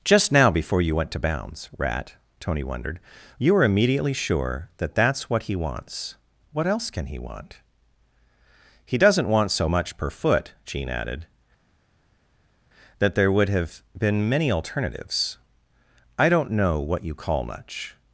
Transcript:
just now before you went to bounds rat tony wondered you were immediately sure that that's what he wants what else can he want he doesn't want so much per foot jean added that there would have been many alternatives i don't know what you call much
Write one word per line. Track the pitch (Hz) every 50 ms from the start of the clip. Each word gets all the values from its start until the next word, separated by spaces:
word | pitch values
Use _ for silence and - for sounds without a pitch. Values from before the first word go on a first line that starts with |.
| _
just | - 196 208 - -
now | 143 143 135 110
before | 82 85 78 - 101 92
you | 87 80 78
went | 80 80 -
to | - 85
bounds | 80 80 80 65 50 - - - - - -
rat | - 73 65 58 67 - - - _ _ _ _ _
tony | - - 80 73 65
wondered | 67 65 60 58 69 85 - _ - - - - - -
you | - 120 156 202
were | 196 139
immediately | 104 98 101 113 123 131 - 147 143 -
sure | - - - 92 73 65 64 64 69 85 - _
that | - 90 78 -
that's | - 113 127 135 - - -
what | 120 113 -
he | - 101
wants | 90 82 73 60 - - - - - - - - _ _ _ _ _ _ _ -
what | 147 160
else | 180 208 226 - -
can | - - 71
he | 62 67 60
want | 62 58 55 - - - - - _ _ _ _ _ _ _ _ _ _ _ _ _ _ _ _ _ _ _ _ _ _ _ _ _
he | - 123
doesn't | 117 180 208 190 185 120 98
want | 107 110 107 92
so | - - 87
much | 78 87 87 87 - -
per | - 76 71
foot | - - - 156 110 73 - - - _ _
jean | - - 71 67 64
added | 62 60 55 58 62 76 82 _ _ _ _ _ _ _ _ _ _ _ _ _ _ _ _ _ _ _ _ _ _ _ _ _ _ _ _ _ _ _ - - _ _
that | 101 101 -
there | 101 98 98
would | 95 104 101 101
have | 101 92 85 78 - - _ _ _
been | - 113 104 104 104 104 110
many | 131 151 165 135
alternatives | 98 82 - - - 143 123 76 60 - - - - - - - - _ _ _ _ _ _ _ _ _ _ _ _ _ _ _ _ -
i | 135 165
don't | 175 165 143 -
know | 110 104 101 90 80 76
what | 71 76 87 - -
you | 82 76
call | - - - 80 69 60
much | 57 - - - - - - - - - _ _ _